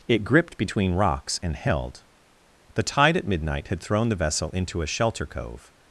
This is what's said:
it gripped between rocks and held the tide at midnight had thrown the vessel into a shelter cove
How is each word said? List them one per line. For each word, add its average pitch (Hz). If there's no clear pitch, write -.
it 110
gripped 151
between 95
rocks 87
and 80
held 65
the 110
tide 151
at -
midnight 78
had 87
thrown 110
the 110
vessel 80
into 90
a 78
shelter 113
cove 58